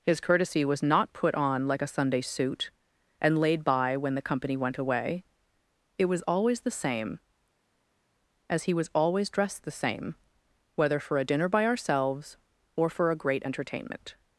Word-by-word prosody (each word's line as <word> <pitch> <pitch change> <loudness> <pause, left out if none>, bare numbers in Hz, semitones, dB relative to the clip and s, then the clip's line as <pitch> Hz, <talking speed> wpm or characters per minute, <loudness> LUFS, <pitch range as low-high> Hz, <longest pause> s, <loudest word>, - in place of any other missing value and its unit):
His 170 -3 +2
courtesy 175 -4 +3
was 145 0 0
not 150 +1 +4
put 170 -2 +1
on 135 -2 +1
like 140 0 0
a 145 - -1
Sunday 135 -3 0
suit, 130 +1 -3 0.5
and 155 +1 +4
laid 160 0 +2
by 130 -2 +2
when 140 -1 -1
the 135 - -2
company 135 -1 -2
went 125 -1 -2
away; 135 +7 -1 0.8
it 190 - +5
was 180 -1 0
always 230 +7 +1
the 250 - -2
same; 120 - -3 1.3
as 165 -2 -1
he 185 - +2
was 165 -1 -1
always 175 +6 +2
dressed 200 0 -1
the 155 - -8
same, - - -4 0.6
whether 150 -2 +3
for 145 0 -1
a 135 - 0
dinner 150 +5 +2
by 215 +3 +3
ourselves 145 - 0 0.4
or 165 +1 +2
for 165 0 +1
a - - -3
great 135 -4 -1
entertainment. 135 -1 -7
150 Hz, 170 wpm, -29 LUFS, 135-170 Hz, 1.3 s, it